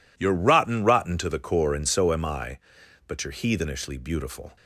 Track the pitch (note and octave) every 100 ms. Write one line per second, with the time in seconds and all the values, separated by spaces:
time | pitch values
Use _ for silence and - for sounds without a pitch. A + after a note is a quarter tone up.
0 | _ _ F#2+ F#2 G#2 D#3+ - A#2 G#2 A#2+
1 | E2+ F2 F2 D#2 - E2+ D2+ D2 D2 -
2 | F2+ D#2+ D#2+ C#2+ A#1+ C2 _ - - _
3 | - C#2+ D2 - A#2 G#2+ D#2 C#2 - C2+
4 | C2+ D#2+ B1+ - - _